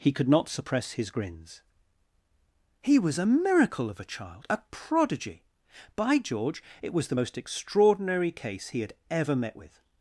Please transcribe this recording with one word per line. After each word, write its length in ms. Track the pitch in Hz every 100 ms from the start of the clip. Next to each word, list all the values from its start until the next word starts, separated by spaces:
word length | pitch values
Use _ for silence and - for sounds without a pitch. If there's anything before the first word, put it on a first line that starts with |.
He 100 | 143
could 160 | 135 127
not 220 | 156 -
suppress 440 | - - 127 -
his 180 | - 104
grins. 500 | 117 98 82 80 - _ _ _ _ _ _ _ _ _ _ _ _
He 160 | - 285
was 220 | 170 156
a 60 | 196
miracle 600 | 269 381 370 247 - 110
of 120 | 101
a 40 |
child! 440 | 95 - 92 85 -
a 80 | - _
prodigy! 720 | - - 320 311 156 104 82 _ _ _ - -
By 220 | - 226 294
George, 460 | - 110 120 160 - -
it 100 | -
was 180 | 170 -
the 60 |
most 240 | 127 120 -
extraordinary 920 | - - - 202 208 202 190 185 175
case 380 | 165 113 98 -
he 100 | 123
had 140 | 104 - _
ever 240 | 165 147
met 240 | 135 113 -
with! 240 | 85 _ _ _